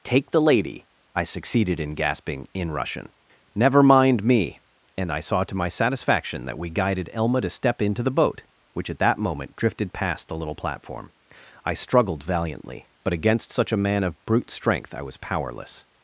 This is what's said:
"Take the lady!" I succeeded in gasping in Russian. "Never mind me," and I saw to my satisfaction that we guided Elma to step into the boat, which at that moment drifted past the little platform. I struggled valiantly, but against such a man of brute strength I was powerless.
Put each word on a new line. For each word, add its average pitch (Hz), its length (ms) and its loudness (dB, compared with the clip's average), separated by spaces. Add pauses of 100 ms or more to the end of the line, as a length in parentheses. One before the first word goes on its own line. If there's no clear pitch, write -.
"Take - 280 2
the 160 100 4
lady!" 98 460 2 (260)
I 87 100 0
succeeded 87 560 0
in 76 120 -4
gasping 73 640 -4
in 87 160 -4
Russian. 65 380 -8 (440)
"Never 120 300 6
mind 131 400 6
me," 110 360 2 (380)
and 90 140 -2
I 76 80 -2
saw 92 240 0
to 98 120 -6
my 90 140 -2
satisfaction 113 760 -2
that 60 120 -8
we 85 140 -8
guided 92 420 -2
Elma 117 280 0
to 110 100 -2
step - 320 -2
into 104 180 0
the 131 160 -2
boat, 147 240 0 (320)
which - 160 -6
at 82 80 -8
that 104 220 2
moment 78 360 -4
drifted 107 380 -2
past 87 340 -4
the 82 100 -8
little 78 180 -6
platform. 64 560 -8 (520)
I 87 120 -2
struggled 92 480 2
valiantly, 82 680 -4 (140)
but - 100 2
against 107 380 0
such - 200 0
a 101 120 2
man 101 200 2
of 90 220 -2
brute 113 240 0
strength - 460 -4
I 71 80 -8
was 67 140 -10
powerless. 64 680 -8 (180)